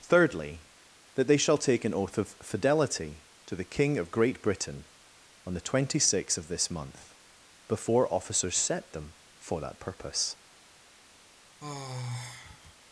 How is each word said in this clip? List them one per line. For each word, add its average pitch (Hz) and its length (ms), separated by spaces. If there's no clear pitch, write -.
Thirdly, 90 680
that 131 120
they 147 100
shall 147 200
take 120 280
an 107 80
oath 95 240
of - 240
fidelity 113 880
to - 100
the 90 100
King 143 320
of 85 140
Great 113 300
Britain, 73 460
on 92 80
the 87 80
twenty 135 380
sixth - 380
of 85 100
this - 220
month, 73 460
before 117 460
officers 92 420
set - 380
them 78 200
for 85 240
that 67 180
purpose." - 580